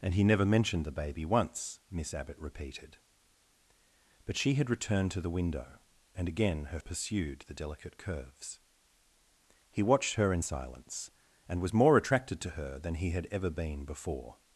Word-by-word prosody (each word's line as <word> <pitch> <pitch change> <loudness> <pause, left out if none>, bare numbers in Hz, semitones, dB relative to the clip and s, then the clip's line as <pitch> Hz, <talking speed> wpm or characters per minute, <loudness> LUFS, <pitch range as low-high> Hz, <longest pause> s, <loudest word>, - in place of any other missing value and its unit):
"And 95 -1 -1
he 100 - +5
never 100 -1 +7
mentioned 105 -5 +4
the 75 - -6
baby 75 +3 -6
once," - - +1
Miss 80 -3 -5
Abbott - - -8
repeated. - - -12 1.3
But - - -5
she 140 0 +3
had 145 -2 +2
returned 100 -5 +1
to 90 0 -4
the 85 0 -4
window, 85 -4 -3 0.4
and 90 -2 -3
again 85 -4 0
her 70 - -8
pursued 85 -10 -4
the - - -15
delicate 75 -1 -10
curves. - - -9 1.1
He 105 - -1
watched 130 +4 +5
her 100 -3 +4
in 85 -3 0
silence, 65 -4 -6 0.4
and 90 0 -2
was 95 +2 -2
more 135 +8 +10
attracted 130 -1 +2
to - - -5
her 70 0 -8
than 85 +3 -5
he 90 +1 -2
had 85 -1 -3
ever 95 -3 -2
been 75 -3 -6
before. 75 +1 -8
90 Hz, 170 wpm, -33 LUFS, 80-105 Hz, 1.3 s, more